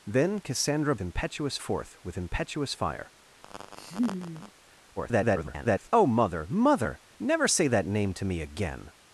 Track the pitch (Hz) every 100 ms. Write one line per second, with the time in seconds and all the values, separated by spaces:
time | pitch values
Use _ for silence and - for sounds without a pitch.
0 | - 117 170 208 - 123 - 147 147 120
1 | 90 - 165 - 143 - - 90 - -
2 | 92 90 87 - 165 156 139 - 87 64
3 | - - - - - - - - - 180
4 | 233 185 175 160 - - - - - -
5 | 76 110 113 98 76 - 113 98 - 233
6 | 175 113 107 82 80 180 262 254 92 -
7 | - - 160 330 214 - 147 113 87 104
8 | 101 92 98 87 73 76 90 64 50 -
9 | -